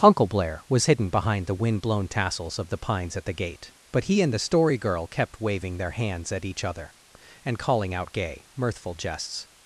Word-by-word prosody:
Uncle 210 -1 +11
Blair 80 -7 -1
was 125 -3 +5
hidden 120 - +5
behind 100 -1 +1
the 100 - 0
wind 110 +1 +1
blown 105 -4 0
tassels - - -1
of - - -4
the - - -3
pines 90 0 -3
at 95 - -6
the 100 - -3
gate, 85 0 -7 0.2
but - - +2
he 195 +1 +4
and 165 -7 +4
the 110 - 0
Story 160 +3 +5
Girl 90 -8 -1
kept - - -2
waving 95 -4 -2
their 90 -2 -3
hands 95 -7 -3
at 95 0 -3
each 95 -1 -5
other - - -6 0.5
and 115 - -2
calling 105 -9 +1
out 90 -1 -5
gay, - - -4
mirthful 120 -8 -3
jests. 85 - -5
100 Hz, 210 wpm, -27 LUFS, 90-115 Hz, 0.5 s, Uncle